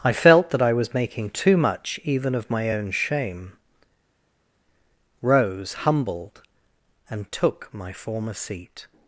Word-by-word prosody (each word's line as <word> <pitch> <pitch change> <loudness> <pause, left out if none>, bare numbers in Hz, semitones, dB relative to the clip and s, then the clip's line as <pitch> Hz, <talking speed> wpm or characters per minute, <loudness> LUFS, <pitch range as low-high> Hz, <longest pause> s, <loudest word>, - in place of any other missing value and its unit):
I - - +3
felt 170 +1 +8
that 140 -5 +1
I 120 -1 +3
was 120 +1 -2
making 115 -3 -3
too 190 - +3
much 155 - -1
even 135 -2 -2
of 120 -3 -5
my 110 -1 -2
own 105 -2 -3
shame, 95 -6 -3 1.7
rose 100 -8 +1
humbled, 135 - -2 0.7
and 105 -3 -9
took - - -2
my 95 -3 -12
former 110 +3 -7
seat. 90 -3 -11
115 Hz, 130 wpm, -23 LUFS, 100-135 Hz, 1.7 s, felt